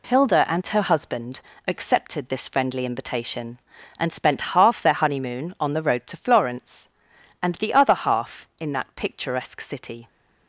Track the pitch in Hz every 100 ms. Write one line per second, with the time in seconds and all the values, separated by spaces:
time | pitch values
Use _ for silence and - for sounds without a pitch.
0 | - 254 262 165 135 175 - 214 190 160
1 | - 123 120 131 - - - 170 - -
2 | - 151 127 131 - 135 131 131 127 120
3 | - 123 117 123 117 123 _ - - -
4 | 165 - 151 151 - 175 202 - 165 147
5 | 151 139 131 123 160 - 147 147 156 123
6 | - - - 233 131 123 - - - _
7 | _ _ _ _ 180 170 214 - - 180
8 | 143 113 120 - - _ 156 139 - -
9 | - - - 127 - - - 113 - 120
10 | 117 _ _ _